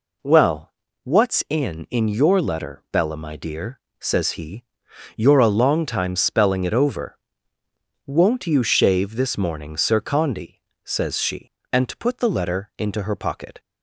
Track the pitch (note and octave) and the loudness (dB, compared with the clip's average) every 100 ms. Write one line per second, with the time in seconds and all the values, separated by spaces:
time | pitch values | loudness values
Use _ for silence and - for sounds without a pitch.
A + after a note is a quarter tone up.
0 | _ _ C3+ D#3 G#2 D#2 - _ _ _ | _ _ 4 6 6 0 -10 _ _ _
1 | B2 E3 A#3+ - - D#3 A#2+ D#2+ - B2 | 0 2 2 -2 -4 -2 -2 -4 -4 -2
2 | A2 G#2 D3+ G3 A#2+ D#2+ C#2+ C#2+ _ F#2+ | 0 2 2 2 0 -4 -6 -12 _ 0
3 | D#2+ D#2 D#2 D2+ E2 D#2 G2+ C3+ _ _ | 0 -4 -8 -8 -8 -6 -8 -10 _ _
4 | - F#2 E2 - D#2 A2 _ _ _ - | -2 -2 -2 -6 -10 -12 _ _ _ -20
5 | - - A#2+ C#3+ A2+ G#2 C3 D#3+ D#3 A2 | -18 2 4 6 4 4 2 2 -2 -2
6 | F#2 F#2 - A2 G2+ F#2+ F2+ A2+ C#3+ F2 | -2 -2 -2 2 2 2 0 0 0 -2
7 | C#2 _ _ _ _ _ _ _ _ _ | -10 _ _ _ _ _ _ _ _ _
8 | - C#3+ F#3+ B3 - C#3+ A#2 - G#2+ F#2 | -4 2 2 2 0 0 2 2 4 2
9 | G2 A2 C3 - F2+ D#2 D2+ D#2+ - A2 | 0 -2 -4 -2 -2 -4 -8 -6 0 0
10 | - C#3+ D#3+ G2+ E2+ _ _ _ - - | 0 0 0 -4 -8 _ _ _ -8 -4
11 | D#2+ - - - - _ _ B2+ C3 - | -4 -2 -6 -6 -14 _ _ -2 -2 -4
12 | A#3 - - A#2+ F2 F2+ G2+ - G#2+ G2+ | -6 -2 -2 0 -2 -4 -6 -6 -4 -4
13 | G2 G2+ F#2 - - - _ _ | -4 -4 -4 -6 -12 -16 _ _